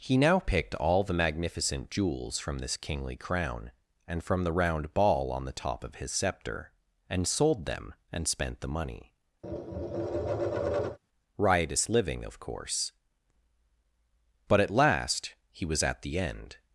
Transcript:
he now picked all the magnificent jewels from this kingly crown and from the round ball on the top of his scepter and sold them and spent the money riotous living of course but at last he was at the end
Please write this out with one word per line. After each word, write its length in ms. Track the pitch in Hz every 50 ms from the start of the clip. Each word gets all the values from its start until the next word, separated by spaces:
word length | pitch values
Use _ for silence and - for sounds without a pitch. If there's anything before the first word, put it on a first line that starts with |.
he 160 | - - 131
now 220 | 131 139 156 185 185
picked 340 | - - 98 82 76 - -
all 300 | - - 82 87 95 101
the 180 | 98 90 85
magnificent 680 | 82 80 76 80 85 80 - - - - - 67 60 -
jewels 480 | - 104 98 87 69 64 60 58 - -
from 180 | - - 71
this 180 | 65 62 - -
kingly 400 | - - - 78 69 67 65 65
crown 540 | - - - 90 90 85 65 60 58 55 58 _ _ _ _ _ _ _
and 160 | - 85 82 -
from 200 | - 95 92 90
the 80 | 85
round 440 | 82 90 87 85 80 78 73 80 _
ball 360 | 98 101 104 82 67 67 65
on 140 | 64 65 65
the 60 | 65
top 320 | - - - 71 60 - -
of 120 | 64 -
his 160 | - 67 62
scepter 600 | - - 98 95 - _ _ 58 104 80 78 - _ _ _ _ _ _ _
and 200 | _ 98 92 90
sold 400 | - - - 147 156 151 110 76
them 260 | 65 60 - 50 50 - _ _ _
and 160 | - 85 80
spent 340 | - - - 71 64 62 -
the 60 | -
money 460 | 67 71 82 80 65 57 50 50 _ _ _ _ _ _ _ - - - - - - 180 185 175 - 170 170 170 - - - - - - - 117 113 - - - - - - - - - - _ _ _ _ _ _ _
riotous 520 | - 101 98 92 87 82 67 69 - - -
living 360 | 107 120 101 76 64 60 57
of 160 | 52 - -
course 500 | - - 55 50 - - - - - - _ _ _ _ _ _ _ _ _ _ _ _ _ _ _ _ _ _ _ _ _ _ _ _ _ _ _ _ _ _ _ _
but 100 | 107 101
at 100 | 101 -
last 680 | 98 123 147 151 98 65 60 62 - - - - - _ _ _
he 160 | _ - 95
was 160 | 80 78 73
at 200 | - 65 64 -
the 180 | - 71 71 90
end 380 | 92 71 55 53 52 - - - _ _